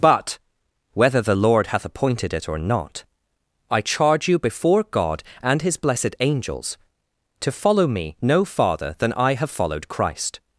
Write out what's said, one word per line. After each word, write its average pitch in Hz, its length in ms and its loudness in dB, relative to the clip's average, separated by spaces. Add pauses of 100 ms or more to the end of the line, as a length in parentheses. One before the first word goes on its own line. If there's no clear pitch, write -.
But 151 380 2 (540)
whether 123 280 2
the 104 140 2
Lord 107 340 4
hath - 160 -4
appointed 113 500 -2
it 80 140 -6
or 78 100 -4
not, 90 460 -4 (640)
I 110 120 0
charge 151 460 2
you 175 100 2
before 170 440 2
God 82 400 -2 (200)
and 139 200 0
His 170 140 -2
blessed 127 440 -2
angels 120 580 -4 (640)
to 139 120 -2
follow 202 340 2
me 90 340 -4
no 156 240 2
farther 80 540 -2
than 117 140 0
I 131 220 0
have 143 160 -4
followed 78 380 -4
Christ. - 520 -4 (200)